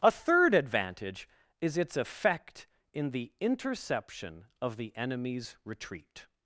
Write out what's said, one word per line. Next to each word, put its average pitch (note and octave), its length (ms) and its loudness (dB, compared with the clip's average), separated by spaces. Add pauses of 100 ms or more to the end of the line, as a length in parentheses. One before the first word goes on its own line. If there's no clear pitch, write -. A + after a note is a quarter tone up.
A A#3 100 8
third E4+ 440 6
advantage G#2 720 0 (320)
is D#3+ 160 -2
its F3 180 -2
effect - 680 -2 (260)
in D3 200 -4
the B2 280 -6
interception D#3 1040 -4 (160)
of A#2+ 160 -4
the A2+ 200 -8
enemy's B2 680 -6
retreat. - 640 -12 (200)